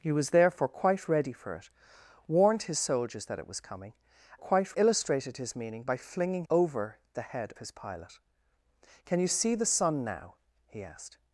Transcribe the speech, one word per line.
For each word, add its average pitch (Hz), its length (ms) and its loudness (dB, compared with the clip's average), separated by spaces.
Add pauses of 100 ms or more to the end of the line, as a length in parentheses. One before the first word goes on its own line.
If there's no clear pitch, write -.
He 160 100 -2
was 147 200 0
therefore 170 360 6
quite 190 400 0
ready 151 240 2
for 98 240 -10
it, - 140 -16 (580)
warned 202 360 4
his 160 160 -4
soldiers 120 480 -2
that 113 120 -6
it - 80 -10
was 95 140 -12
coming, 98 340 -14 (420)
quite - 420 0
illustrated 170 600 2
his 127 200 -10
meaning 113 260 -8
by 127 140 -2
flinging 180 520 -4
over 143 500 2 (140)
the 123 80 -6
head 113 380 -8
his 113 120 -14
pilot. 90 480 -12 (880)
"Can 180 160 0
you 180 60 2
see 226 280 0
the 220 120 -2
sun 156 380 0
now?" 92 320 -8 (300)
he 107 160 -12
asked. - 360 -16 (160)